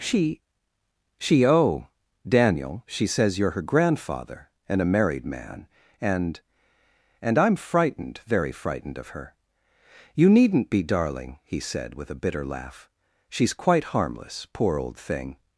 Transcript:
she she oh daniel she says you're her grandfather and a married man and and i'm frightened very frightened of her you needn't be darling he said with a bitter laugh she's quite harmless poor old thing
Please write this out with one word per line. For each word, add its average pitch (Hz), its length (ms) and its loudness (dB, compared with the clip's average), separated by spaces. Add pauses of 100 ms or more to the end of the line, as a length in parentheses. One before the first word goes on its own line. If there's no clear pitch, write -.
she 165 400 0 (760)
she 131 260 4
oh 127 420 2 (400)
daniel 95 600 2
she - 180 -4
says 98 320 0
you're 98 140 0
her 92 100 -6
grandfather 80 880 -2 (200)
and 95 120 0
a 90 40 2
married 87 400 0
man 60 420 -12 (320)
and 90 400 -2 (840)
and 113 160 0
i'm 185 200 4
frightened - 680 -2
very 87 280 0
frightened 69 440 -8
of 65 120 -14
her - 260 -14 (800)
you 170 140 6
needn't 208 400 6
be 101 140 2
darling 71 600 -4
he - 160 -6
said 62 360 -8
with 71 140 -12
a 73 60 -8
bitter 76 300 -4
laugh 65 440 -12 (400)
she's - 240 -2
quite - 420 0
harmless 65 580 -4
poor 85 260 0
old 62 180 -8
thing 65 380 -8 (240)